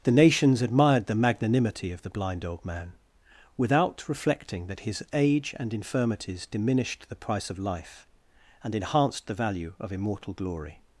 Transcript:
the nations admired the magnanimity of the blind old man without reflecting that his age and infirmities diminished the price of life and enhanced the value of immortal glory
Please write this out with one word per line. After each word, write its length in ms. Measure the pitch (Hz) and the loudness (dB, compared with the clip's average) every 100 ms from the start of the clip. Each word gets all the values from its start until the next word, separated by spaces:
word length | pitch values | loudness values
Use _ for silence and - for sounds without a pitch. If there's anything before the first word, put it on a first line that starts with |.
the 80 | - | 6
nations 520 | 123 160 147 143 120 | 8 8 8 4 4
admired 420 | 117 127 147 131 | 2 4 6 4
the 160 | 98 107 | 2 2
magnanimity 680 | 120 110 110 123 113 - 92 | 2 2 2 2 2 -2 -8
of 100 | 87 | -8
the 80 | 95 | -10
blind 340 | 104 95 90 | -6 -6 -6
old 220 | 87 85 | -8 -8
man 280 | 92 85 85 - _ _ _ _ - | -8 -10 -12 -18 _ _ _ _ -16
without 540 | - 117 143 180 - - | -4 2 4 2 -4 -10
reflecting 560 | 143 - - - 95 | -4 -2 -2 -6 -10
that 160 | 90 98 | -8 -8
his 220 | 113 101 - | -8 -8 -6
age 400 | 151 143 147 143 - | 0 2 2 -2 -8
and 160 | 117 | -6
infirmities 720 | 110 104 131 120 104 - 90 - | -6 -4 -2 0 -2 -6 -10 -8
diminished 600 | 110 110 131 120 - - | -4 0 0 -2 -8 -14
the 80 | |
price 360 | - - 104 - | -12 -6 -6 -6
of 80 | 95 | -8
life 500 | 98 87 - - _ _ _ _ _ _ | -6 -8 -12 -20 _ _ _ _ _ _
and 100 | 117 | -6
enhanced 540 | 107 92 151 143 - - | -6 0 2 2 -2 -10
the 100 | 104 | -4
value 380 | 113 92 82 92 | -4 -4 -8 -10
of 120 | 95 | -10
immortal 420 | 95 104 101 - | -6 -4 -6 -8
glory 480 | 87 92 82 73 - _ _ | -8 -6 -6 -10 -16 _ _